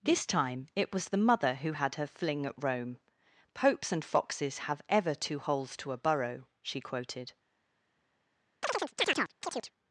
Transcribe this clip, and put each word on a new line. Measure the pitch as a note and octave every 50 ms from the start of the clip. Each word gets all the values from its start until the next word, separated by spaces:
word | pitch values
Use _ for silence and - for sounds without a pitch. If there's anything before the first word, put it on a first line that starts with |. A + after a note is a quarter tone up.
| -
This | C#4 E4+ - -
time | - - E3+ C3+ B2+ B2+ B2+ C3+ - _
it | G3+ G3+ -
was | - F#3+ - -
the | - G3+ G#3+
mother | A#3+ A#3+ A3+ - C3 C3
who | C3 C#3+ D#3+
had | D#3 D3 C#3+ C3+ -
her | - D3
fling | C#3 - - F3 D#3+ D3 D3 C#3+
at | C#3 - - C#3+
Rome. | C3+ B2+ B2 A#2+ B2 B2 - _ _ _ _ _ _ _ _ _ _ _
Popes | - - C#4 C4 - - -
and | F#3 D#3+ -
foxes | - - - - - - - D3 C#3 - -
have | - - D3 C#3+ -
ever | - G3 G#3+ F#3 E3+ D3
two | - - - D#3 C#3+
holes | - - C#3+ C#3 C3+ B2+ -
to | - - C#3+
a | C3
burrow," | A#2+ - D#3+ D#3 C#3+ B2 A#2+ B2 C3+ B2+ _ _ _
she | _ - - C#3
quoted. | - - - B2 B2 - - B2+ B2 - - _ _ _ _ _ _ _ _ _ _ _ _ _ _ _ _ _ _ _ _ _ _ _ _ _ - - - F4 - C#4 - - - - C#4+ - G#3+ - _ _ - E4+ - B3 - - _ _ _ _